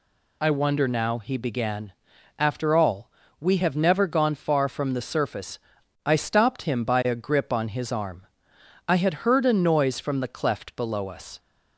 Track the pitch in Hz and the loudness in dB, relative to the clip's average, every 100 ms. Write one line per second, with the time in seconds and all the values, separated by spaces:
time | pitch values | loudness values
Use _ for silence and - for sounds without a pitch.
0 | _ _ _ _ 156 139 143 143 131 120 | _ _ _ _ 0 2 2 2 0 0
1 | 113 117 117 131 120 123 110 104 104 _ | 0 -2 -4 -4 -4 -2 -4 -4 -8 _
2 | _ _ _ - 151 - 156 160 147 98 | _ _ _ 0 0 0 2 4 4 0
3 | - _ _ _ 170 190 175 139 160 185 | -12 _ _ _ 0 2 0 2 2 2
4 | 190 156 151 151 - 143 139 - 135 127 | 2 2 0 -2 0 0 0 -2 -2 -2
5 | - 156 139 104 - - _ _ _ _ | -2 -2 -2 -4 -10 -16 _ _ _ _
6 | - 156 - 208 240 - - 123 113 127 | 0 0 2 2 2 0 -4 -2 2 2
7 | 123 120 113 147 - 120 110 113 120 117 | 2 -2 0 -2 0 -2 -2 -6 -4 -6
8 | 101 90 - _ _ _ - - - 180 | -6 -12 -20 _ _ _ -20 -12 -2 0
9 | 190 156 233 262 254 214 170 160 135 - | 0 0 2 4 4 4 4 4 2 -2
10 | - 139 127 - 131 104 - - 117 107 | -4 -4 -4 -2 -2 -2 -6 -6 -4 -4
11 | 95 85 - - _ _ _ | -6 -10 -16 -20 _ _ _